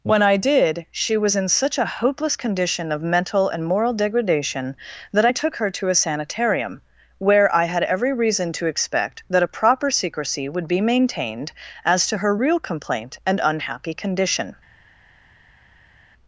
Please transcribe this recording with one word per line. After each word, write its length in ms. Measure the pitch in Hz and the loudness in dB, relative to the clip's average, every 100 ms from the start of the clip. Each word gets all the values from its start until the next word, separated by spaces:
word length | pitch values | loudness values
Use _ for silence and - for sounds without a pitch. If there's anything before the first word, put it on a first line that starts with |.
When 200 | 208 214 | 2 4
I 140 | 202 202 | 6 4
did, 500 | 247 285 170 160 165 | 4 4 4 0 -8
she 260 | - - | -8 -2
was 200 | 220 208 | 2 2
in 120 | 196 185 | 0 0
such 300 | - 285 - | 0 0 0
a 80 | |
hopeless 500 | 185 - 247 269 302 | -2 0 -2 0 -4
condition 560 | - 214 185 180 - 160 | -2 -2 -2 -2 -2 -4
of 120 | 151 | -2
mental 460 | 165 175 180 202 190 | 0 0 2 0 0
and 140 | 165 | 0
moral 300 | 165 196 233 | -2 0 0
degradation 800 | 220 208 226 208 151 139 139 131 135 - - - | 0 0 0 2 0 0 -6 -6 -8 -16 -20 -2
that 140 | 202 233 | 2 2
I 80 | |
took 240 | 247 311 - | 2 -4 -2
her 140 | 208 | -4
to 180 | - 190 | -2 0
a 60 | 185 | 0
sanitarium, 840 | 170 151 151 - 233 160 107 92 _ _ _ _ | 0 -4 -6 -2 0 0 -2 -10 _ _ _ _
where 360 | 190 202 202 | 4 6 6
I 120 | 170 170 | 4 2
had 180 | 175 | 0
every 300 | - 185 254 | 0 0 0
reason 400 | 254 226 208 175 | 0 0 0 -2
to 140 | 160 165 | -2 -4
expect 560 | 151 - 127 104 - - | -2 -2 -2 -2 -8 0
that 140 | 180 | 0
a 120 | 175 | 0
proper 360 | - 220 262 277 | 2 2 2 0
secrecy 580 | - 175 - 147 - 139 | -2 -4 -4 -6 -6 -4
would 200 | 170 160 | -4 -2
be 120 | 180 | 0
maintained 680 | 220 254 254 - 117 113 135 - - - | 2 2 2 0 -6 -6 -10 -12 -20 -4
as 220 | - 180 - | 0 0 0
to 80 | 202 | 0
her 180 | 208 | 0
real 240 | 208 269 339 | 0 2 0
complaint 580 | - 160 - 123 123 - | -2 -8 -4 -6 -6 -6
and 160 | - 196 | -2 0
unhappy 520 | 151 156 - - - | 0 -2 -6 -8 -8
condition. 600 | 160 196 180 185 - 98 - _ _ _ _ _ _ _ _ _ _ _ _ _ _ _ _ | -6 -4 0 0 -2 -6 -12 _ _ _ _ _ _ _ _ _ _ _ _ _ _ _ _